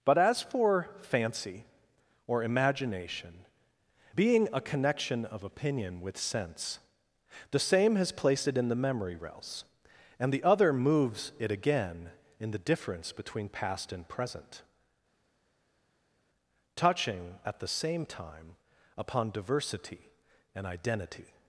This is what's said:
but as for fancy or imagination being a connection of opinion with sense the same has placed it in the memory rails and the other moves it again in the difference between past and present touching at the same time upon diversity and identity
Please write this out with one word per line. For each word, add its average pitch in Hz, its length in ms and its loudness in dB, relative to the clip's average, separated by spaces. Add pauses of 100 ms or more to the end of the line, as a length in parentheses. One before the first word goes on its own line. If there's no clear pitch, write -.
but - 120 8
as 208 240 4
for 208 480 2 (120)
fancy 113 640 -2 (640)
or 120 160 0
imagination 113 1000 -2 (680)
being 220 380 6
a 131 80 0
connection 139 640 0
of 104 200 -8
opinion 101 560 -4
with 92 160 -6
sense - 640 -6 (720)
the 143 80 2
same 202 380 6
has 185 160 2
placed 139 360 2
it 131 100 0
in 123 120 2
the 120 60 2
memory 120 400 -2
rails - 500 -12 (540)
and 131 140 2
the 131 100 -2
other 185 300 6
moves 131 680 2
it 110 120 -2
again 98 600 -2 (280)
in 110 120 -4
the 107 80 -4
difference 92 540 -4
between 104 360 -8
past - 420 -6
and 90 160 -10
present - 560 -10 (2250)
touching 95 720 0
at - 140 -6
the - 80 -8
same 160 380 -4
time 80 500 -14 (420)
upon 110 340 -2
diversity 107 760 -6 (440)
and 98 120 -8
identity 92 680 -6 (140)